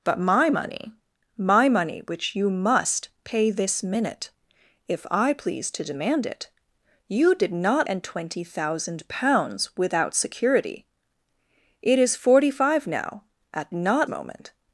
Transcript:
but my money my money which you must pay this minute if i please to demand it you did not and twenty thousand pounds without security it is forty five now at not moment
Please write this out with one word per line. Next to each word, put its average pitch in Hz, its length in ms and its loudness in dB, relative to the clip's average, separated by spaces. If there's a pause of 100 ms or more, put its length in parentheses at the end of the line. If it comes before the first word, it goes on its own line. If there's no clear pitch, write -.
but - 160 0
my 220 300 4
money - 440 -4 (440)
my 208 320 4
money 180 380 0
which - 280 -6
you 202 140 0
must 196 600 0 (140)
pay 220 280 0
this 196 320 -2
minute 202 480 -4 (560)
if - 240 -4
i 240 220 0
please - 380 -6
to - 120 -8
demand 175 420 -2
it - 240 -10 (580)
you 294 280 4
did 185 180 0
not 196 360 2
and 190 160 -4
twenty 170 420 -8
thousand 160 640 -6
pounds 165 680 -2
without 180 380 0
security - 720 0 (960)
it 254 160 4
is 254 180 4
forty 269 340 6
five 285 360 0
now 160 380 -6 (300)
at 156 200 -6
not 190 360 0
moment - 460 -10 (220)